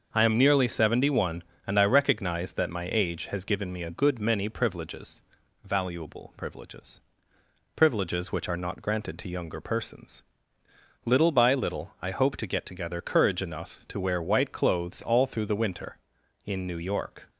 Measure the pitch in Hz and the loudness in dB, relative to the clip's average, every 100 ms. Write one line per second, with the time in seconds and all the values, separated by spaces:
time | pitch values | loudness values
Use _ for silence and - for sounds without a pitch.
0 | _ 113 113 110 139 143 123 - 110 120 | _ 2 4 6 4 4 2 2 4 4
1 | 139 135 90 82 - _ - 101 101 131 | 2 2 0 -2 -10 _ 0 2 6 4
2 | 139 110 92 85 90 - 87 87 87 110 | 4 0 0 -2 -2 -2 -2 -2 -2 0
3 | 90 85 - 101 - 98 95 90 85 85 | 0 -2 -6 -6 -2 -2 -2 -4 -6 0
4 | 143 123 107 107 104 - 117 90 80 - | 0 2 0 0 -2 -2 -2 -2 -8 -10
5 | - - _ _ _ _ 95 98 92 87 | -12 -16 _ _ _ _ -4 -2 -2 -6
6 | 80 - - - 78 - 57 - - - | -8 -12 -14 -8 -8 -8 -14 -16 -18 -20
7 | _ _ _ _ _ _ _ - 156 113 | _ _ _ _ _ _ _ 4 4 4
8 | 92 87 92 90 - 87 90 - - 107 | 0 -2 -2 -4 -2 -4 -4 -4 -2 -2
9 | 92 82 87 90 85 80 - 113 - - | -2 -8 -6 -6 -6 -8 -4 -4 -4 -14
10 | - - _ _ _ _ _ _ _ _ | -16 -18 _ _ _ _ _ _ _ _
11 | - 131 165 131 123 135 95 80 78 _ | 2 4 6 6 4 4 0 -2 -8 _
12 | 92 95 135 - 101 95 - 90 85 85 | -8 0 0 0 -4 -4 -4 -8 -6 -6
13 | - 170 117 92 90 80 85 - - 104 | 0 4 4 2 -4 -6 -10 -14 -8 -4
14 | 95 90 85 110 143 - 131 90 87 - | 0 -2 2 0 0 0 2 2 -2 -8
15 | - 120 131 - 104 104 110 - - - | 0 2 2 -2 -2 0 -2 -4 -12 -14
16 | _ _ _ _ - 95 92 85 85 101 | _ _ _ _ -6 -4 -2 -4 -2 -4
17 | - - - | -4 -12 -20